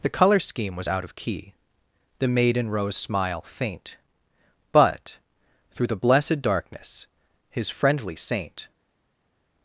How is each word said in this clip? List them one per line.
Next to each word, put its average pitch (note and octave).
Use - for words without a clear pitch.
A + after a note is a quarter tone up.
The -
color G3
scheme G2+
was F2+
out F#2+
of -
key, G2
The C3
maiden A#2+
rose G#2
smile F#2
faint, -
But -
through A#2+
the A2
blessed C#3
darkness -
His -
friendly C3+
saint. -